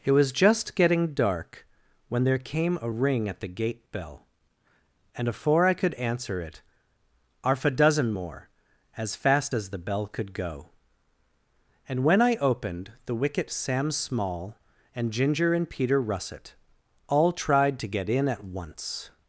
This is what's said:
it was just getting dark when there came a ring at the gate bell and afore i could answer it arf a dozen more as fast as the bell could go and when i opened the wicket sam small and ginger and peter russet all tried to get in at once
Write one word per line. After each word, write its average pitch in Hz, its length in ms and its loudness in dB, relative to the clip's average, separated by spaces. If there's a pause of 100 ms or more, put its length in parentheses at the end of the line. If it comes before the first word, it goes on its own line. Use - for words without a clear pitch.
it 139 80 2
was 139 200 6
just 214 420 2
getting 170 400 2
dark 101 540 -2 (420)
when 123 140 0
there 131 160 2
came 165 420 -2
a 117 80 -4
ring 117 420 0
at 95 120 -8
the 98 80 -6
gate 113 420 -6
bell 76 360 -10 (880)
and 120 100 -2
afore 156 400 2
i 185 60 4
could 180 220 -2
answer 117 460 -4
it 80 200 -10 (840)
arf 131 220 0
a 143 60 4
dozen 143 420 4
more 90 380 -6 (460)
as 113 200 -6
fast 139 400 2
as 104 160 -2
the 98 80 -6
bell 101 300 -4
could 98 260 -8
go 82 380 -6 (1160)
and 131 160 -2
when 175 180 6
i 240 160 4
opened 101 540 -2 (140)
the 123 100 -2
wicket 143 360 -2
sam 139 400 -2
small 98 680 -4 (360)
and 117 200 -2
ginger 147 400 0
and 170 160 0
peter 131 320 0
russet - 540 -6 (520)
all 156 240 4
tried 139 480 2
to 113 80 -4
get 98 220 -2
in 135 180 2
at 123 160 -4
once 90 680 -10 (180)